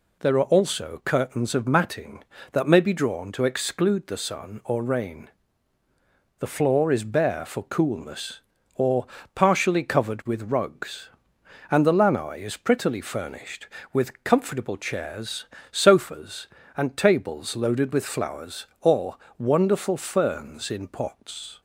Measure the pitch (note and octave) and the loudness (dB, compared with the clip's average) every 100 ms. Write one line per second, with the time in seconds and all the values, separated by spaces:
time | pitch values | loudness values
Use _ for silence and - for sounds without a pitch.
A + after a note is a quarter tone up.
0 | _ _ C#3+ C3+ C3+ F3+ G3 - D#2+ E2 | _ _ 2 2 6 4 4 -4 -8 -8
1 | - C#3+ B2+ A#2 A#2+ C3 A#2 D#3 E3+ - | 0 0 0 -2 -2 -2 2 2 2 -8
2 | D#2 - - - - C3+ C3 F3 F3+ E3+ | -12 -18 -20 -20 -6 -2 6 6 6 0
3 | C3+ E2+ F#2+ - B2+ - - - F3+ G3+ | 0 -2 -6 0 0 0 -6 0 0 0
4 | - G2 - D2 F2 G#2 - A#2 A#2+ B2+ | -4 -8 -6 -8 -12 -12 -4 -2 0 -2
5 | G2 D#2 - _ _ _ _ _ _ _ | -2 -10 -18 _ _ _ _ _ _ _
6 | _ _ _ _ - - C#3+ C3+ D#3+ A#2+ | _ _ _ _ -8 0 2 4 2 0
7 | G#2+ C#3+ D#3 D#2+ D#2+ - - - D#3 G2 | 2 0 0 -2 -6 -10 -4 0 0 0
8 | D2 D2 - - _ _ _ - C3 B2+ | -8 -10 -12 -14 _ _ _ -2 2 2
9 | - - - - F#3+ F3+ - F3 - D3+ | -2 -20 -16 2 4 4 2 0 2 0
10 | A2 G#2+ - A2+ G#2+ C3 F#2 - - - | 2 -6 -4 -6 -2 -2 -2 -10 -14 -14
11 | - _ _ _ _ - - D3 D3+ F3 | -18 _ _ _ _ -20 0 2 4 4
12 | G#3 A#2 D2+ D2 G#2 - - B3 E3+ A2 | 4 2 -4 -10 -10 -6 0 2 0 -4
13 | - A2 D#2 C#2 - - - - - C3+ | -6 -6 -6 -10 -14 -16 -16 -20 -4 -2
14 | B2+ - - B3 - C3+ A2 G2 - G2+ | -2 -6 2 2 2 -8 -6 -8 -6 -6
15 | D2+ F#2+ A2+ - - - - - G3 F#3+ | -8 -10 -10 -12 -14 -20 -12 4 6 6
16 | - D2+ - - - - - - C#3 - | 4 -14 -14 -16 -16 -20 -12 -4 -4 4
17 | G#3 D#3 - D2+ - A#2 A#2 A#2+ C#3 C#3 | 4 4 0 -10 -8 -2 0 0 0 -2
18 | - - D#2 D2 E2+ - - _ E3 C3 | -2 -6 -6 -8 -14 -16 -18 _ 2 2
19 | F2+ - - - A#2+ D#3 F#3+ G3+ - F3 | -2 -12 -20 -6 2 2 4 2 0 -4
20 | - F#3+ C#3 D2+ D2 D#2 - G#2 G2 - | -2 0 0 -2 -10 -12 -8 -8 -8 -8
21 | A#2+ _ - - - - | -8 _ -18 -16 -16 -18